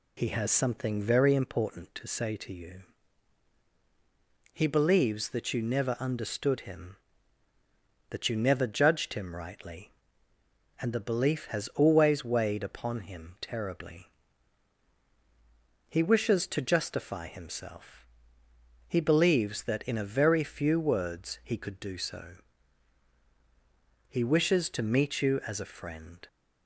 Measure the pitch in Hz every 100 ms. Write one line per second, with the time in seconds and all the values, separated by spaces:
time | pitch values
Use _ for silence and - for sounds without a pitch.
0 | _ - 113 117 104 - 127 113 110 104
1 | 104 120 139 139 131 - 107 87 82 -
2 | - - 113 110 - 90 85 92 - _
3 | _ _ _ _ _ _ _ _ _ _
4 | _ _ _ _ _ - 156 151 156 190
5 | 123 107 - 123 - 120 113 135 131 117
6 | 127 120 113 - 143 127 - 87 90 95
7 | _ _ _ _ _ _ _ _ _ _
8 | _ - - 110 123 131 123 - 147 165
9 | - - 92 85 85 98 87 82 - _
10 | _ _ _ _ _ _ _ - 123 113
11 | 98 117 135 156 - 107 101 - 151 156
12 | 151 143 120 117 110 104 101 - 117 120
13 | 92 90 82 - - 117 101 90 87 85
14 | - _ _ _ _ _ _ _ _ _
15 | _ _ _ _ _ _ _ _ _ 165
16 | 165 220 - 190 - - 131 170 - 135
17 | - 92 82 - 82 - 82 85 - -
18 | _ _ - _ _ _ _ - _ 170
19 | 156 156 175 143 104 104 - 110 - 113
20 | 101 117 156 165 147 - 147 165 151 110
21 | 87 87 - - - 117 - 98 101 92
22 | - 90 85 92 _ _ _ _ _ _
23 | _ _ _ _ _ _ _ _ _ _
24 | _ 127 120 165 170 185 165 - 110 127
25 | 143 - 139 135 - 104 98 - 90 82
26 | 80 85 - _ _ _